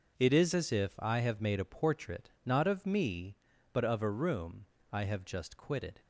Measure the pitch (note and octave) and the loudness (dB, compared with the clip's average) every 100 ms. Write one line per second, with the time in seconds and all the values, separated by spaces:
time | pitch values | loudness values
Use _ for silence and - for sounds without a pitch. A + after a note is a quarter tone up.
0 | _ _ B2+ D3 F3 F3+ D#3 G#2+ G2 - | _ _ 6 6 4 2 0 0 0 -2
1 | A2 A#2 A#2+ G#2 G#2+ G2+ F#2 - D#3+ D3 | -2 0 0 0 0 0 -2 -2 0 0
2 | - F2 - _ B2+ B2+ F3 G3 G3 G3+ | -6 -10 -12 _ 0 2 2 0 0 0
3 | C#3 F2 F2+ - _ _ _ B2 A#2 A2+ | 0 -4 -10 -14 _ _ _ -2 0 0
4 | G#2+ G#2 F3 A#2 E2+ F#2+ G#2 _ _ G#2 | 0 0 -2 -2 -4 -10 -18 _ _ -4
5 | G2+ G#2 F#2 F#2 - - - C3+ E2 - | -2 -4 -4 -8 -8 -14 -8 -6 -8 -12